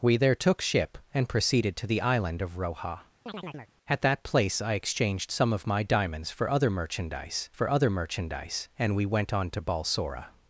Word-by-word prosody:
We 120 Hz, -1 st, +6 dB
there 130 Hz, 0 st, +5 dB
took 185 Hz, +7 st, +3 dB
ship -, -, +1 dB, 0.2 s
and 130 Hz, -4 st, +1 dB
proceeded 110 Hz, -3 st, +3 dB
to 115 Hz, -, -5 dB
the 110 Hz, -1 st, +1 dB
island 105 Hz, -9 st, +1 dB
of 90 Hz, -2 st, -6 dB
Roha. 85 Hz, -3 st, -6 dB, 0.9 s
At -, -, +1 dB
that -, -, +3 dB
place 95 Hz, -2 st, +2 dB
I 110 Hz, +1 st, -1 dB
exchanged 100 Hz, -1 st, -1 dB
some 120 Hz, -3 st, +3 dB
of 105 Hz, -, -3 dB
my 100 Hz, 0 st, +1 dB
diamonds 85 Hz, -7 st, 0 dB
for -, -, -2 dB
other 140 Hz, -2 st, +4 dB
merchandise 85 Hz, -3 st, -4 dB
for -, -, -2 dB
other 140 Hz, -1 st, +4 dB
merchandise, 85 Hz, -3 st, -4 dB
and 105 Hz, -4 st, +1 dB
we 100 Hz, 0 st, +1 dB
went 105 Hz, -1 st, 0 dB
on 95 Hz, -4 st, -1 dB
to -, -, -6 dB
Balsora. -, -, -2 dB
105 Hz, 185 wpm, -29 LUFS, 95-120 Hz, 0.9 s, We